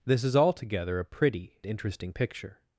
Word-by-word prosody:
This 130 -1 +3
is 135 0 +1
altogether 110 - +3
a 90 - -3
pretty 90 - -1
interesting 100 -4 -6
picture. 90 - -5
110 Hz, 150 wpm, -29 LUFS, 90-135 Hz, -, This